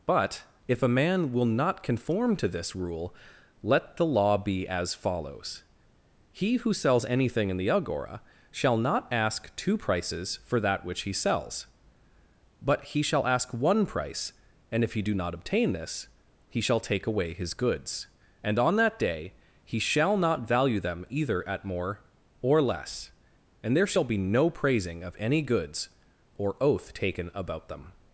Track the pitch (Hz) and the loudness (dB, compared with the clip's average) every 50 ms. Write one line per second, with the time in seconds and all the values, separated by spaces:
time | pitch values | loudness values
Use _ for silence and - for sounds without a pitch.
0 | _ - 185 156 98 98 - - - - _ _ _ - 123 - 139 123 120 131 | _ 2 2 2 2 0 -4 -10 -14 -20 _ _ _ -2 0 2 4 4 4 4
1 | 143 175 190 185 170 135 120 123 123 117 110 117 147 185 185 - - - 120 113 | 4 4 2 2 0 0 2 2 2 4 2 2 0 0 -2 -2 -2 -2 -2 -2
2 | - - 160 208 247 240 208 - - 95 87 85 85 - - 95 90 87 85 80 | 0 -2 0 0 2 2 2 2 0 -2 -2 -4 -6 -6 -6 -4 -4 -4 -4 -4
3 | 85 90 - - - - - - - _ _ - - 104 135 151 - - - - | -6 -8 -8 -14 -20 -20 -20 -20 -20 _ _ -6 0 2 2 2 2 -4 -2 0
4 | 170 160 135 104 101 104 104 101 101 101 98 90 90 - 92 90 87 87 - - | 0 4 4 4 6 6 4 2 2 0 -2 -2 -2 -2 -2 -2 -2 -4 -6 -2
5 | - 101 90 87 76 69 67 53 - - - - _ _ _ _ _ _ _ _ | -2 -2 -2 -2 -4 -8 -10 -12 -12 -14 -14 -14 _ _ _ _ _ _ _ _
6 | _ _ _ _ _ _ _ - 180 214 247 233 - 233 190 - - 143 127 120 | _ _ _ _ _ _ _ -2 0 0 0 0 0 0 -2 2 4 4 4 4
7 | 117 - 123 127 135 117 - 117 104 95 92 92 92 107 160 202 151 - 78 71 | 2 2 2 2 2 2 2 0 0 0 0 0 0 2 2 0 0 -2 -4 -6
8 | 67 - - 101 - - - - _ _ - - - 135 117 113 113 135 185 240 | -6 -8 -12 -14 -16 -20 -20 -20 _ _ -6 0 2 2 2 4 2 2 0 0
9 | - - 123 117 110 107 - - - - - - - 180 208 214 - - 95 87 | -2 -2 0 0 0 0 0 -4 -10 -12 -14 -6 -2 -2 -2 0 0 0 0 0
10 | - - 85 82 90 - - - - - 127 120 104 98 98 - - 87 90 - | 0 -4 -6 -6 -6 -6 -8 -10 -4 -2 0 2 2 2 0 0 -2 -6 -6 -6
11 | - 101 95 - - 196 175 92 69 - - - - - _ _ _ - _ _ | -4 -4 -4 -2 0 0 0 0 -2 -6 -12 -12 -12 -14 _ _ _ -20 _ _
12 | _ _ - - _ _ _ _ _ _ _ _ 110 127 139 - - - - 147 | _ _ -20 -20 _ _ _ _ _ _ _ _ 0 0 0 0 -2 -4 -2 0
13 | 147 - - 143 - 123 127 120 - - - 113 127 165 202 220 202 - - 87 | 0 2 2 2 4 2 2 2 0 -4 -4 0 2 4 4 4 2 2 0 -4
14 | 71 69 - - - - - - - - _ _ _ _ 113 113 117 - - 113 | -4 -4 -8 -8 -10 -10 -12 -18 -20 -20 _ _ _ _ 0 0 0 2 0 -2
15 | 95 104 104 95 87 87 85 87 - - - 220 247 170 92 80 80 - - - | -2 0 0 0 -2 -4 -6 -8 -6 -2 0 2 2 2 0 -2 -6 -8 -10 -12
16 | - - _ _ _ _ _ _ _ _ - 120 104 - 120 113 - - 107 95 | -12 -14 _ _ _ _ _ _ _ _ -4 -2 0 2 0 0 0 -2 -2 -2
17 | - 117 107 104 87 82 80 85 90 85 - - 123 123 87 - - - - - | 0 -2 0 0 -2 -2 -4 -6 -6 -6 -4 -2 0 0 0 -2 -4 -10 -10 -10
18 | - - _ _ _ _ _ _ - 107 107 117 123 156 196 220 226 220 220 - | -12 -14 _ _ _ _ _ _ -4 -2 0 2 2 4 4 4 2 2 2 0
19 | 113 92 82 78 80 95 - - _ _ _ _ _ - - 110 - - - 147 | -2 -2 -2 -4 -8 -12 -16 -20 _ _ _ _ _ -6 -4 -4 -2 0 2 2
20 | 151 180 214 202 170 165 165 143 117 104 120 123 135 139 113 101 87 90 85 85 | 2 2 2 2 2 2 0 0 0 0 2 4 4 4 2 0 0 -2 -6 -6
21 | 90 - 120 151 156 120 101 90 - - 98 - - 98 90 87 90 95 104 - | -10 -6 -4 -4 0 0 0 -2 0 -4 -6 -6 -4 -4 -4 -2 -4 -4 -6 -8
22 | - _ _ _ _ _ _ _ - 127 147 156 143 117 92 73 - - - - | -14 _ _ _ _ _ _ _ 0 2 4 4 4 2 0 -4 -6 -12 -12 -14
23 | - - - _ _ _ _ _ _ _ _ _ - 110 127 160 202 196 - 190 | -14 -16 -20 _ _ _ _ _ _ _ _ _ -2 2 2 2 2 4 2 0
24 | 151 120 113 98 95 92 104 123 151 170 - - - 139 131 110 87 87 82 85 | 2 2 0 0 2 2 2 4 2 2 0 0 0 2 2 2 0 -4 -8 -10
25 | 87 90 - - 104 113 143 160 147 123 120 101 80 73 76 - - - _ _ | -10 -12 -8 -4 0 2 2 2 2 2 0 0 0 -2 -8 -10 -10 -10 _ _
26 | _ _ _ _ _ _ _ - 101 101 - - 131 147 117 87 - - - - | _ _ _ _ _ _ _ -2 -2 -2 0 2 2 2 2 2 -2 -10 -8 -4
27 | 104 98 90 - 85 87 - 98 90 80 82 80 - - 80 71 69 85 - - | -4 -2 -2 -4 -8 -8 -8 -8 -6 -6 -8 -8 -8 -12 -14 -14 -14 -18 -20 -20
28 | - _ | -20 _